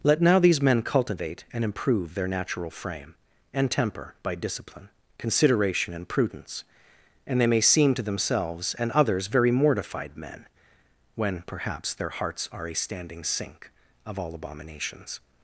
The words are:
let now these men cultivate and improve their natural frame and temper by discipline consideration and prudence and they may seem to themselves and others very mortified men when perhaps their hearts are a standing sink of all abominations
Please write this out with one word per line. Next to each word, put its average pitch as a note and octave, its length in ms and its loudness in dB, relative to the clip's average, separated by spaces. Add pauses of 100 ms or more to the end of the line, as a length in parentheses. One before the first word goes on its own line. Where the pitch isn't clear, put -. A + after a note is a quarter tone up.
let D3+ 160 6
now F3 200 6
these E3+ 240 6
men B2+ 180 6
cultivate F2+ 720 -2
and A#2 100 0
improve G2+ 520 0
their F#2 120 0
natural F#2 440 -4
frame D#2+ 420 -10 (400)
and C3+ 160 2
temper - 540 -2
by F#2 100 -2
discipline - 560 -8 (300)
consideration G#2+ 720 2
and F2 140 -8
prudence - 560 -2 (640)
and B2+ 120 0
they B2 60 6
may A#2 160 4
seem C#3+ 320 4
to B2 80 -2
themselves G2 760 -2
and A#2 140 -2
others G#2+ 340 2
very A#2+ 240 4
mortified A#2+ 680 0
men D2+ 300 -12 (720)
when G2 300 -2
perhaps E2+ 460 -6
their F2 160 -6
hearts - 420 -4
are F2 160 -8
a E2+ 80 -8
standing E2+ 500 -8
sink - 460 -8 (360)
of G2+ 120 -6
all E2+ 160 -6
abominations D2+ 840 -10 (240)